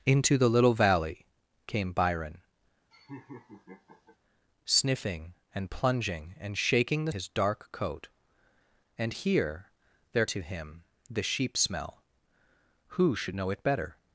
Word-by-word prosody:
Into 135 Hz, +1 st, +5 dB
the 125 Hz, -2 st, +6 dB
little 120 Hz, +1 st, +6 dB
valley 95 Hz, -7 st, +2 dB, 0.4 s
came 95 Hz, -3 st, -3 dB
Byron, 85 Hz, -2 st, -1 dB, 2.3 s
sniffing 95 Hz, -, +2 dB, 0.2 s
and 95 Hz, -2 st, -6 dB
plunging 100 Hz, -, -2 dB
and 100 Hz, 0 st, -8 dB
shaking 130 Hz, +8 st, +2 dB
the 160 Hz, -, -2 dB
his 95 Hz, -, -5 dB
dark 100 Hz, +2 st, -2 dB
coat, -, -, -7 dB, 0.9 s
and 115 Hz, 0 st, -3 dB
here 100 Hz, -, -1 dB, 0.5 s
there -, -, +3 dB
to -, -, -3 dB
him 85 Hz, -1 st, -11 dB, 0.3 s
the -, -, -3 dB
sheep -, -, -1 dB
smell; -, -, 0 dB, 0.9 s
who 175 Hz, -8 st, +4 dB
should 95 Hz, -1 st, -5 dB
know 95 Hz, -1 st, -3 dB
it 100 Hz, -, -6 dB
better? 140 Hz, 0 st, -1 dB
100 Hz, 120 wpm, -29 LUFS, 90-125 Hz, 2.3 s, the